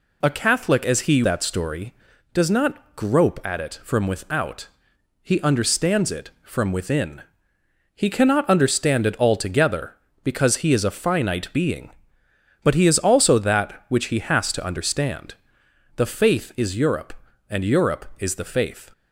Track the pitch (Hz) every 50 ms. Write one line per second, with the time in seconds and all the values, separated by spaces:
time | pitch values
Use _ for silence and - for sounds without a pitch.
0 | _ _ _ _ - 147 - - - 220 240 247 - - 147 123 - 123 127 120
1 | - - 151 131 120 98 87 85 - - - 92 82 80 78 85 98 117 _ _
2 | _ _ _ _ _ _ _ 175 170 160 202 240 285 294 - - _ _ _ -
3 | 110 101 117 160 175 120 - - - 95 90 82 80 76 - - - - - 113
4 | 101 95 95 - - - 151 151 98 71 - - - - _ _ _ _ _ _
5 | _ _ _ _ _ - 180 - - 147 143 120 110 - - - - 170 202 214
6 | 180 - 87 76 - - _ _ _ - - 131 110 95 92 92 87 - 143 151
7 | 110 78 73 71 - _ _ _ _ _ _ _ _ _ _ _ _ _ _ -
8 | - 208 - - 262 262 277 294 285 - 190 175 139 131 - - - 151 139 123
9 | 107 107 - - 123 117 110 - - 98 92 131 160 147 95 82 62 - - _
10 | _ _ _ _ _ 135 131 - 139 123 117 - - 160 135 107 98 98 - -
11 | - 175 185 175 123 98 90 90 90 - - - 180 156 92 67 60 - - _
12 | _ _ _ _ _ _ _ _ _ _ _ _ _ 147 135 160 180 170 147 -
13 | - 190 240 277 - - 139 110 101 104 104 104 98 - - - _ _ 127 120
14 | - - 117 110 - - 160 120 - - - - - 92 90 87 - - - -
15 | 143 131 87 - - - - _ _ _ _ _ _ _ _ _ _ _ _ -
16 | 120 - - - 208 226 175 110 - - - - 117 95 92 107 143 156 107 76
17 | - - - - - _ _ _ _ _ 104 98 95 101 127 180 175 107 78 -
18 | - - - - 98 92 - - 87 - - 127 110 76 - - - - _ _
19 | _ _